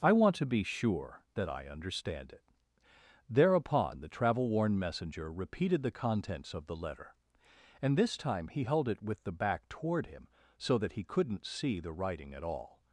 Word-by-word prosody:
I - - +8
want 210 -4 +8
to 150 - +1
be 120 -6 +2
sure - - -1
that - - -1
I 70 +2 -7
understand 80 +6 -6
it." - - -20 0.9
Thereupon 150 - +5
the 75 - -12
travel 120 +4 +2
worn 110 -2 +3
messenger 80 -3 -4
repeated 165 - 0
the 125 - 0
contents 110 -5 -3
of 75 - -8
the 85 - -6
letter. 80 0 -9 0.7
And 140 +1 +3
this 225 +1 +4
time 80 -2 -3
he 140 - -2
held 150 0 +2
it 105 0 -3
with 110 0 -5
the 100 - -5
back 85 - -1
toward 165 -1 -2
him, - - -17 0.3
so - - +3
that - - -2
he - - -5
couldn't 110 - -1
see 125 - -2
the 85 -1 -8
writing 85 -6 -5
at 70 - -11
all. - - -7
110 Hz, 185 wpm, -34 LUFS, -, 0.9 s, I